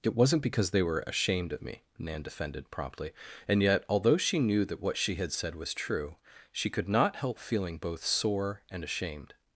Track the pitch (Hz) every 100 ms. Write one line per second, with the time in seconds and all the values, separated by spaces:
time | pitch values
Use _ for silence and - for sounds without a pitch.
0 | 151 113 131 160 131 - 92 101 87 80
1 | - - - 92 87 - - - _ -
2 | 80 78 73 - 76 71 - - 69 -
3 | 78 - - - - 101 98 98 - 101
4 | 110 170 - 170 113 104 98 82 95 -
5 | - 87 87 - 85 80 78 - - 90
6 | 73 - - - - - 107 - 92 107
7 | 185 - 135 117 - 110 90 82 87 82
8 | - - 110 101 98 98 _ 90 82 -
9 | 87 76 - - _